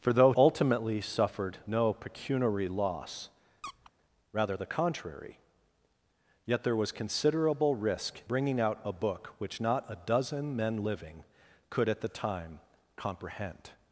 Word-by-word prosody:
For 125 - +3
though 130 +2 +10
ultimately 125 -7 +5
suffered 100 -2 -1
no 110 +1 +3
pecuniary 120 -4 -1
loss, 95 -3 -3 1.0
rather 105 -2 0
the - - -7
contrary, 160 - -3 1.1
yet 120 0 +1
there 120 -2 +1
was 105 -1 0
considerable 150 +6 +2
risk 110 -3 -2
bringing 130 +1 0
out 110 -1 +1
a 100 - -4
book 85 - -4
which - - -7
not 115 +3 +1
a 110 - -9
dozen 135 +4 0
men 110 -1 -1
living 85 -7 -6 0.4
could 115 -2 +1
at 110 0 0
the 110 - -3
time 85 -8 -6 0.4
comprehend. - - -8
110 Hz, 130 wpm, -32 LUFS, 105-130 Hz, 1.1 s, though